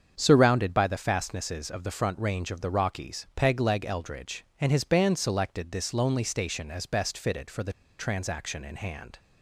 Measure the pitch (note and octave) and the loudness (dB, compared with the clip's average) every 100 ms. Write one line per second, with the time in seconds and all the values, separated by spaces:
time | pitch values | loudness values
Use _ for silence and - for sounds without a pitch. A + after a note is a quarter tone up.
0 | _ - - C#3 B2 B2 G2 F#2+ G2 F#2+ | _ -2 6 8 10 6 2 2 2 0
1 | - F#2+ - F#2+ - D#2+ - F#2 F#2+ - | 0 -2 -2 -8 -6 -6 -8 -6 -8 -2
2 | G#2 F#2 G#2+ F#2 F2 F2+ F2+ G2 F#2 - | -2 0 -2 -2 -4 -4 0 2 2 -2
3 | C2+ - - - C3+ B2 A2+ G#2 G2+ F#2 | -12 -12 -10 2 2 4 2 0 -2 -6
4 | E2 C#2 - - _ _ C#3+ C#3+ - E3+ | -6 -12 -10 -14 _ _ 2 2 4 4
5 | G3 F#3 - G2 F#2+ - E2+ F#2+ - A#2 | 4 2 0 0 0 -4 -6 -6 -2 0
6 | C3 C3 A2 - F2 - D#2 F2 - A2 | 2 0 -2 -2 -4 -4 -8 -8 -4 -2
7 | G2 - A#2 G2 C3+ - G2 - _ - | -2 -4 -4 -4 -6 -6 -6 -8 _ -8
8 | - F#2+ F#2 D#2 - D#2+ C#2+ D#2+ G2+ D2 | -4 -2 -4 -6 -8 -8 -10 -8 -8 -8
9 | B1 - _ _ | -14 -20 _ _